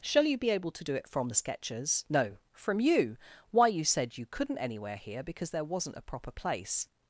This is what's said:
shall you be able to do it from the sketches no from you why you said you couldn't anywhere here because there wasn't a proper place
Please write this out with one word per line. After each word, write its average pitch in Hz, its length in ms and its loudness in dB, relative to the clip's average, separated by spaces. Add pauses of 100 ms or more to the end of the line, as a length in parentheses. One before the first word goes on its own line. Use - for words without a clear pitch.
shall 302 220 6
you 294 100 2
be 240 140 0
able 185 220 0
to - 120 -14
do 147 120 -2
it - 120 -4
from 123 220 -2
the 110 80 -4
sketches - 720 -2
no 120 300 2 (160)
from 208 260 -2
you 226 380 4 (320)
why 233 180 6
you 180 160 0
said 131 360 0
you 117 80 -8
couldn't 277 320 -4
anywhere 104 380 -6
here 110 280 -10
because 165 280 -8
there 156 120 -2
wasn't 165 320 -6
a - 60 -12
proper - 300 -10
place - 560 -6 (220)